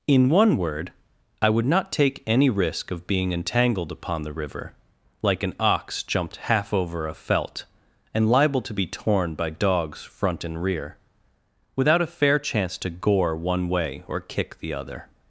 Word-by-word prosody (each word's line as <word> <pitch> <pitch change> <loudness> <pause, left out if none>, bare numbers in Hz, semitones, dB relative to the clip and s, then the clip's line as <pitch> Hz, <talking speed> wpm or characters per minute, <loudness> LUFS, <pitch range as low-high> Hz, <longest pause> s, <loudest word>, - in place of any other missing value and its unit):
In 130 -3 +6
one 205 +6 +6
word, 80 0 -3 0.5
I 110 - +6
would 115 +2 +2
not 175 +7 +2
take 140 -3 +2
any 130 +5 +5
risk 100 -6 -1
of 90 0 -7
being 95 -2 0
entangled 90 +1 +1
upon 85 -3 -5
the 75 0 -7
river, 75 -2 -8 0.5
like - - +1
an - - -1
ox - - +1
jumped - - -2
half 105 -3 0
over 85 -4 -1
a 80 - -6
felt - - -2 0.5
and 110 0 +3
liable 135 +2 +4
to 110 - -8
be 95 -3 -1
torn 90 -4 -1
by 85 +1 -2
dogs 85 -2 -1
front 90 -5 -3
and 80 0 -6
rear, 85 -6 -3 0.8
without 150 +6 +5
a 175 - 0
fair 145 -4 +3
chance 105 -10 -2
to 95 - -3
gore 90 -1 +1
one 90 +2 -2
way 80 -6 -2
or - - -3
kick - - -6
the 80 -1 -6
other." 70 -3 -8
95 Hz, 175 wpm, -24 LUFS, 85-120 Hz, 0.8 s, In